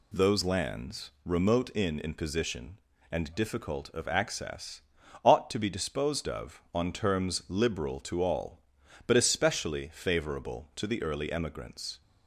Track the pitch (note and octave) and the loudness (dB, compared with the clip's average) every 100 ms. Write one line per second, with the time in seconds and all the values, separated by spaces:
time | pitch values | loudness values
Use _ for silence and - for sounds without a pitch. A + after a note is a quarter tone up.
0 | _ F2+ F#2+ G#2 F2+ F#2 C2+ G#1 C2 - | _ 2 4 4 2 0 0 -6 -10 -12
1 | - _ - F2 F#2+ A#2+ B2+ G#2 F#2 D2+ | -16 _ -2 2 4 4 2 -2 -2 -2
2 | D#2+ D#2+ D#2+ D#2+ D#2 B1 A#1+ F#2+ _ _ | -6 -6 -4 -2 -4 -6 -12 -18 _ _
3 | _ E2 D#2 E2 A2 A#2 - C#2+ C#2 E2 | _ -6 -4 -4 -4 -4 -6 -8 -6 -8
4 | - F2 G#2 - - - - - _ _ | -2 -2 -2 -8 -10 -10 -14 -16 _ _
5 | - - A#2 D#3 - A#2 G#2 F#2 - - | -20 4 8 8 4 -2 -2 -2 -6 -2
6 | D3 C#3+ D#2+ A1 A#1 - _ F2 F2 - | -2 -2 -4 -6 -8 -16 _ -2 -2 0
7 | G#2 F#2+ F#2 - - F#2 A#2 E2+ C#2 C2+ | 0 2 0 -2 -4 2 2 2 -4 -4
8 | - F2 F2+ C#2 G1+ - _ _ _ - | -4 0 2 0 -4 -14 _ _ _ -14
9 | - A#2+ - - D#3 - E2+ D2 C#2+ - | 6 6 6 4 2 2 -4 -4 -6 -4
10 | - E2+ D2+ C#2 B1+ A#1+ - - G#2 A#2 | 2 2 0 -6 -6 -10 -12 -8 -4 -2
11 | D#2+ D2 D2+ E2 D#2 D2+ B1 - - - | -2 -2 -2 -2 -4 -8 -14 -10 -12 -12
12 | _ _ | _ _